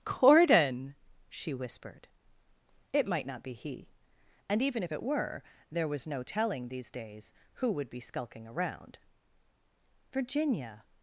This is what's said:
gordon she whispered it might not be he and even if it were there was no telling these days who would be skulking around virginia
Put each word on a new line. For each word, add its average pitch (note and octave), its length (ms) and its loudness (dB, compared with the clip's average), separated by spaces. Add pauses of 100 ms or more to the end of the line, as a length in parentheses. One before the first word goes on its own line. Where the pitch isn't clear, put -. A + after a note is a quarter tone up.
gordon E3+ 920 6 (340)
she - 240 -6
whispered B2 540 -8 (880)
it C#4+ 140 2
might F3 180 -2
not B2+ 180 -8
be C3 100 -8
he A#2 360 -10 (600)
and G#3+ 120 2
even B3 220 0
if E3 100 -4
it - 120 -4
were A3+ 400 -4 (280)
there D#3+ 180 -2
was D3 180 -2
no C#3+ 160 -4
telling D#3 460 -4
these B2+ 220 -8
days G#2+ 420 -10 (220)
who B3 180 0
would C#3+ 180 -4
be B2 100 -8
skulking A#2 460 -8
around B2 520 -6 (1120)
virginia A#3+ 720 -2 (180)